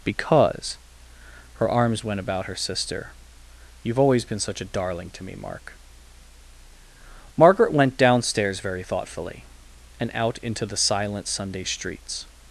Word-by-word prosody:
Because," -, -, +2 dB, 0.8 s
her 110 Hz, -, 0 dB
arms 120 Hz, -2 st, +1 dB
went 105 Hz, -3 st, -4 dB
about 95 Hz, 0 st, -5 dB
her -, -, -9 dB
sister, -, -, -4 dB, 0.7 s
"you've 115 Hz, +3 st, -3 dB
always 130 Hz, -4 st, +4 dB
been 110 Hz, -3 st, -7 dB
such 100 Hz, -2 st, -4 dB
a -, -, -6 dB
darling 90 Hz, -2 st, -6 dB
to 95 Hz, -, -15 dB
me, 95 Hz, -, -13 dB
Mark!" -, -, -14 dB, 1.6 s
Margaret 185 Hz, -, +8 dB
went 135 Hz, -3 st, +3 dB
downstairs 115 Hz, -6 st, +3 dB
very 95 Hz, -2 st, -6 dB
thoughtfully, 60 Hz, -8 st, -8 dB, 0.5 s
and 115 Hz, -, -3 dB
out 115 Hz, +1 st, -2 dB
into 115 Hz, -1 st, -5 dB
the 100 Hz, -1 st, -11 dB
silent 100 Hz, 0 st, +1 dB
Sunday 95 Hz, -2 st, -5 dB
streets. -, -, -6 dB
105 Hz, 135 wpm, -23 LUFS, 95-120 Hz, 1.6 s, Margaret